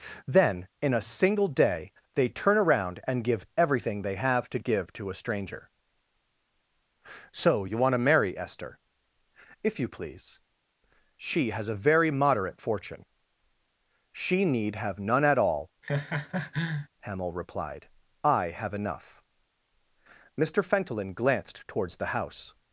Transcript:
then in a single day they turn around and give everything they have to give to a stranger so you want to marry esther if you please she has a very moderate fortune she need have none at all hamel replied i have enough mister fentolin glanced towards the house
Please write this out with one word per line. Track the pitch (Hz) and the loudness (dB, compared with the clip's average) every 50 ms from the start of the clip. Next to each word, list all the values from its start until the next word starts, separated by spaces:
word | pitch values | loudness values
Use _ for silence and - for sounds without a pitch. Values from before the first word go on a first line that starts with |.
| - - - - - | -14 -16 -16 -12 -10
then | - 131 185 175 117 95 90 92 - _ _ | 4 6 6 6 6 2 -2 -8 -14 _ _
in | - 139 127 | 0 0 2
a | 113 104 | 0 0
single | - - - 185 190 214 202 202 | -2 0 2 2 2 4 2 0
day | 180 131 - 139 107 90 80 87 98 _ _ _ _ _ | 0 4 4 4 4 2 -2 -6 -12 _ _ _ _ _
they | 139 135 | 0 0
turn | 120 - - - 196 208 | 0 0 0 2 2 4
around | 214 202 165 143 110 95 90 90 - - | 4 4 4 4 4 2 -4 -6 -6 -4
and | - 131 123 110 | -2 -2 0 0
give | 120 117 101 - _ _ | 0 0 0 -2 _ _
everything | - 170 147 143 120 - 117 104 104 | 2 2 4 2 0 0 -2 -4 -2
they | 95 101 98 | -4 -4 -4
have | 95 127 131 127 123 120 - | -2 0 2 0 0 -2 -2
to | - | -8
give | 123 - - 110 98 87 - _ | -6 0 0 0 0 0 -4 _
to | - 104 95 | -8 -8 -8
a | 92 - | -8 -6
stranger | - - 107 101 98 90 - - - _ _ _ _ _ _ _ _ _ _ _ _ _ _ _ _ _ _ _ _ _ _ _ _ _ _ _ _ - - - - - | -4 -4 -4 -4 -4 -6 -10 -14 -16 _ _ _ _ _ _ _ _ _ _ _ _ _ _ _ _ _ _ _ _ _ _ _ _ _ _ _ _ -20 -20 -20 -20 -10
so | - - - 175 139 107 95 | -6 2 4 4 4 4 0
you | 92 104 | -2 0
want | 113 127 131 | 2 4 4
to | 131 120 120 135 | 4 4 4 4
marry | 160 147 110 92 - 82 | 4 4 4 2 -2 -6
esther | 90 - - - - 64 - _ _ _ _ _ _ _ _ _ _ _ _ - - - - _ | -8 -8 -8 -12 -12 -14 -14 _ _ _ _ _ _ _ _ _ _ _ _ -20 -20 -20 -20 _
if | - 214 - - | -4 -4 -2 -2
you | 127 104 | -6 -6
please | - - 92 76 69 92 - - - - _ _ _ _ _ _ _ _ _ _ _ _ _ _ _ _ | -6 -8 -10 -10 -10 -12 -16 -16 -16 -18 _ _ _ _ _ _ _ _ _ _ _ _ _ _ _ _
she | - - - 175 135 110 | -6 -2 0 0 0 0
has | 95 110 104 107 | -2 -4 -4 -4
a | 110 | -6
very | 101 101 147 156 165 165 160 | 0 2 4 4 6 4 2
moderate | 143 135 143 143 131 107 95 87 - - | 2 2 4 4 4 2 0 -4 -6 -6
fortune | - 120 107 98 - - - - - _ _ _ _ _ _ _ _ _ _ _ _ _ _ _ _ _ _ _ _ _ | -4 -2 -2 -2 -4 -10 -14 -16 -18 _ _ _ _ _ _ _ _ _ _ _ _ _ _ _ _ _ _ _ _ _
she | _ - - - 180 185 202 | _ -6 -2 0 2 2 2
need | 170 131 117 104 107 104 | 2 2 2 0 -2 -4
have | 101 113 104 92 104 | -4 -6 -6 -4 -4
none | 98 104 120 139 147 | 0 2 2 4 4
at | 147 143 127 | 4 4 4
all | 104 90 78 73 78 - _ _ - - 147 143 143 - 165 147 147 - - 180 - - - 156 165 165 156 147 147 _ _ _ | 4 2 2 -2 -6 -10 _ _ -6 -4 -4 -4 -4 -4 -6 -6 -6 -4 -6 -6 -6 -4 -4 -4 -4 -2 -4 -6 -8 _ _ _
hamel | - - 98 95 90 87 | -10 -8 -6 -4 -4 -4
replied | 85 87 85 - - 95 80 73 69 69 - - - _ _ _ _ _ - | -4 -6 -8 -6 -6 -6 -6 -6 -8 -14 -16 -20 -20 _ _ _ _ _ 2
i | 151 139 110 92 85 | 2 4 4 0 -2
have | 78 - 117 98 98 | -4 -6 -8 -6 -4
enough | 101 104 101 76 - - - - - _ _ _ _ _ _ _ _ _ _ _ _ _ _ _ _ _ - - - _ _ _ | -4 -4 -4 -6 -8 -12 -20 -20 -20 _ _ _ _ _ _ _ _ _ _ _ _ _ _ _ _ _ -20 -20 -20 _ _ _
mister | - 156 156 - 208 185 | -2 -2 2 2 0 2
fentolin | - 208 196 185 - 123 107 98 95 92 | 2 0 0 0 -2 -4 -4 -4 -6 -4
glanced | - 117 135 131 101 82 - - - - - | 0 2 2 2 2 -2 -8 -16 -16 -16 -6
towards | - - 98 87 - - | -4 -4 -4 -4 -4 -6
the | 92 - | -6 -4
house | - 120 92 71 - - - - _ _ _ _ | -2 -4 -4 -6 -10 -14 -16 -16 _ _ _ _